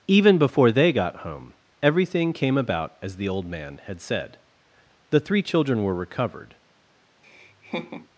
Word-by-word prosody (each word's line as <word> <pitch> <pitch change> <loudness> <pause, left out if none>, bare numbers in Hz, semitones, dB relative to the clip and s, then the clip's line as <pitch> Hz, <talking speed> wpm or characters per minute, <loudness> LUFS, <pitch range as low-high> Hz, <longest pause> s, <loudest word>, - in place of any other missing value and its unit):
Even 200 0 +7
before 140 -5 +4
they 145 +9 +5
got 90 - -2
home 70 -7 -13 0.3
everything 170 +2 +2
came 135 -4 0
about 95 -12 -3
as 95 -1 -10
the 100 0 -5
old 95 -2 -5
man 75 -5 -11
had 95 -3 -12
said. - - -6 0.7
The 150 - +4
three 205 +6 0
children 150 - 0
were 95 -2 -1
recovered. 90 0 -7
125 Hz, 140 wpm, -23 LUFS, -, 0.7 s, Even